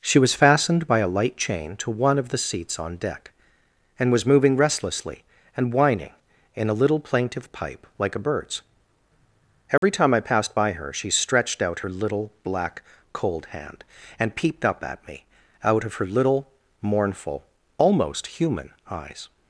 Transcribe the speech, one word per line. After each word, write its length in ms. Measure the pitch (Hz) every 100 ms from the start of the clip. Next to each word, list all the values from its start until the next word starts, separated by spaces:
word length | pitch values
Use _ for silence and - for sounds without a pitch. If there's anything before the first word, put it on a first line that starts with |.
She 140 | - 147
was 160 | 127
fastened 540 | - 143 147 - 170 160
by 120 | 113
a 80 | 95
light 300 | 95 120 -
chain 400 | - 90 78 98
to 140 | -
one 260 | 107 135 143
of 120 | 123
the 80 | -
seats 420 | - 95 82 -
on 160 | 82
deck, 340 | 87 104 76 - _ _ _ _ _ _ _
and 120 | 123
was 140 | 120
moving 320 | 113 143 139 131
restlessly 680 | 147 - 92 - - - _ _ _
and 180 | - 123
whining 420 | 123 143 104 76 _ _ _ _
in 140 | - 110
a 100 | 107
little 200 | 139 156
plaintive 520 | - 123 123 135 -
pipe 340 | - 73 65 - -
like 160 | 98
a 40 | -
bird's. 440 | 147 123 - - _ _ _ _ _ _ _ _ _ _ _
Every 200 | 147 202
time 220 | - 147
I 60 | 120
passed 380 | - 113 -
by 160 | - 107
her 220 | 87 71
she 160 | - 101
stretched 520 | - - 123 117 -
out 200 | 90 85
her 100 | 98
little, 420 | 92 107 104 107 _
black, 400 | - 95 87 - _ - _
cold 360 | - 104 82 -
hand, 360 | 80 73 - - - - -
and 180 | 113 -
peeped 300 | 165 - 113
up 180 | 90
at 220 | 65 67 -
me 160 | 69 _ _ _ _
out 200 | 104 110
of 100 | 107
her 120 | - 98
little 440 | 110 131 135 135 _ _ _
mournful, 640 | 104 104 101 98 - 71 _ _ _ -
almost 480 | 165 196 78 71 -
human 440 | - 165 95 64 _ -
eyes. 400 | 87 71 - - _